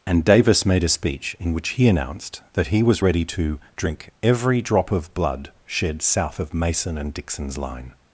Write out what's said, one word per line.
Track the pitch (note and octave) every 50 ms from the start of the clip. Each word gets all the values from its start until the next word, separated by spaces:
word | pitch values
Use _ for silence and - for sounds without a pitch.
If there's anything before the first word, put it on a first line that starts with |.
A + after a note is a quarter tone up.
| _
And | - F2 E2+ D#2
Davis | G#2+ G2+ A2+ - A#2 G2+ - -
made | F#2+ F#2 F#2 E2+
a | E2
speech | - - - E2+ C#2 C2+ - - - _
in | E2+ E2+ D#2+
which | E2 - -
he | - - B2+
announced | A#2 F#2+ D#2 C2 C2+ D#2+ F#2+ - - - - _ _ _
that | - E2
he | - G#2 G#2+ A2+
was | A#2 G#2+ -
ready | F#2+ F#2 E2 F2 E2
to" | - - - E2 D2+ D2+ C#2+ - _ _
drink | - - D#2+ D2+ - - - _ _ -
every | A2+ B2 A#2 A#2+ B2+ B2+ B2
drop | G#2 - A2 F#2+ F2+ -
of | G#2+ F2+ D#2 - -
blood | F2+ E2+ D2 C2+ C2+ C#2+ - _ _ _
shed | - - - - E2 D2+ D2+
south | - - - G#2 E2+ D2 - -
of | F2+ - -
Mason | E2 E2+ E2+ E2 - - F#2 D#2+
and | D2+ D2 D2 C#2+
Dixon's | - - - - - D2 C#2 C2
line.'' | C#2 C#2 B1+ B1+ B1+ B1+ B1 - _ _ _